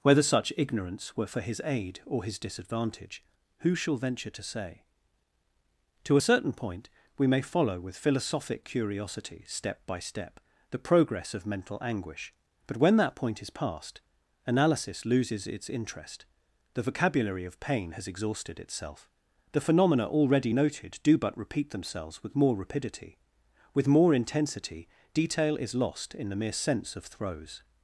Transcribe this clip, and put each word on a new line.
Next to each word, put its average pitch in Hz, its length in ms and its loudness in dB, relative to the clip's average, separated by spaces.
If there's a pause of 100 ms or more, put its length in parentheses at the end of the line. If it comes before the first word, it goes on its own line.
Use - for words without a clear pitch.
Whether 139 200 8
such - 340 2
ignorance 101 580 -4
were 107 120 -2
for - 140 -4
his 107 220 -6
aid 110 440 -4
or 123 160 -2
his 113 160 -8
disadvantage, 110 840 -8 (360)
who 175 160 2
shall 160 220 -2
venture 120 340 -6
to - 120 -14
say? 92 380 -10 (1200)
To 143 120 6
a 143 80 6
certain - 300 2
point, 95 360 -8 (280)
we 135 100 2
may 131 140 4
follow 117 400 -2
with 92 160 -12
philosophic 135 680 -2
curiosity, 104 840 -6
step - 400 -8
by 90 100 -4
step, - 420 -10 (300)
the 127 80 -6
progress - 560 4
of 101 140 -6
mental 101 340 -6
anguish, 101 500 -8 (360)
but 110 100 -6
when 185 200 6
that 160 180 2
point 113 260 -4
is - 80 -12
passed, - 520 -8 (440)
analysis 131 580 2
loses 113 440 0
its - 200 -8
interest; - 580 -8 (500)
the 123 80 -2
vocabulary 123 600 0
of 90 160 -10
pain 95 340 -4
has - 120 -10
exhausted 98 540 -6
itself, - 500 -12 (420)
the 143 100 0
phenomena 165 440 4
already 135 480 4
noted 139 540 0
do 151 120 8
but 107 200 -2
repeat 143 320 -4
themselves 85 520 -10
with - 140 -10
more 135 220 4
rapidity, 98 600 -8 (560)
with 135 140 2
more 156 260 8
intensity 120 760 -2 (240)
detail 156 420 2
is 117 180 -4
lost 123 420 -2
in 110 160 -6
the 98 100 -2
mere 110 100 0
sense - 460 -2
of 98 80 -12
throes. 82 580 -8 (200)